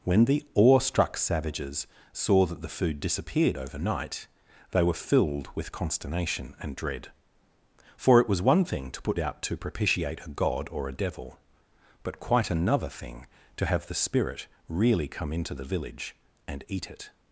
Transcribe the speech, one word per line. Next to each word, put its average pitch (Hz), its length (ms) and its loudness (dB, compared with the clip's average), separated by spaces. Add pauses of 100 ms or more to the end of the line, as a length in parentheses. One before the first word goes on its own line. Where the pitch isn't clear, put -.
When 98 220 6
the 139 180 2 (120)
awe 123 240 8
struck - 360 0
savages 76 720 -4 (260)
saw 95 360 4
that 78 160 -8
the 80 120 -10
food 78 280 -2
disappeared 90 560 -2
overnight 76 720 -4 (440)
they 90 100 4
were 87 220 2
filled 73 520 2
with - 180 -6
consternation 76 880 -4
and 71 140 -6
dread, 69 340 -6 (880)
for 120 240 8
it - 60 0
was 92 140 2
one 151 220 6
thing 67 280 -4
to - 100 -14
put 101 180 -2
out 76 240 -4
to 85 140 -4
propitiate 80 720 -4
a 78 40 -10
god 71 400 -2
or 69 180 -4
a 67 80 -10
devil, 71 420 -6 (640)
but - 160 -8
quite 120 320 0
another 90 380 2
thing 60 360 -12 (320)
to 98 80 -2
have 85 220 0
the - 80 -10
spirit 73 520 -2 (220)
really 87 400 2
come 76 240 -6
into 82 220 -4
the 67 100 -8
village 67 500 -6 (320)
and 71 220 -10
eat 95 220 -6
it. - 220 -16 (180)